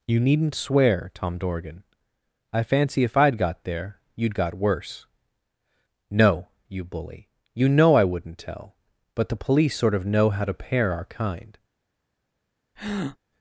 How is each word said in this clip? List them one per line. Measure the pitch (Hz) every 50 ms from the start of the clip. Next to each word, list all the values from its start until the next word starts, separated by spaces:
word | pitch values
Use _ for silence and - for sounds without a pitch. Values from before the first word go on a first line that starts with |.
| _
You | - 117 117
needn't | 120 135 143 151 160 151 143
swear, | - - - 139 139 135 120 98 90 90 87 _
Tom | - - 87 87
Dorgan. | 87 92 90 85 85 90 80 82 92 - _ _ _ _ _ _ _ _ _ _ _ _ _
I | - 113 113
fancy | - 135 139 147 135 - 139 127
if | 113 -
I'd | 135 147 147 123
got | 104 95 85 92 _ _
there, | 92 85 82 90 101 104 _ _ _ _
you'd | - 117 113 104
got | - 90 85 87
worse. | 95 101 104 92 76 - - - - - _ _ _ _ _ _ _ _ _ _ _ _ _ _ _ _ _ _ _ _ _
No, | 101 107 110 104 85 82 87 _ _ _ _
you | _ 95 95 90
bully, | 90 - 82 82 82 85 87 - _ _ _ _ _ _
you | 117 127 135
know | 139 147 160 165 151
I | 120 101
wouldn't | 92 90 85 - 82 82 -
tell; | - - - - - - _ _ _ _ _ _ _ _ _
but | - 110 -
the | 117
police | - - - 135 147 160 139 -
sort | - - 110 101
of | 98 90
know | 101 104 107 107 110
how | 101 98 104
to | 98 92
pair | _ - - 131 127 113 95
our | 87 85 85
kind. | _ - - 113 101 90 - - - - _ _ _ _ _ _ _ _ _ _ _ _ _ _ _ _ _ _ _ _ _ _ _ _ - 208 208 202 202 170 139 - _ _ _ _ _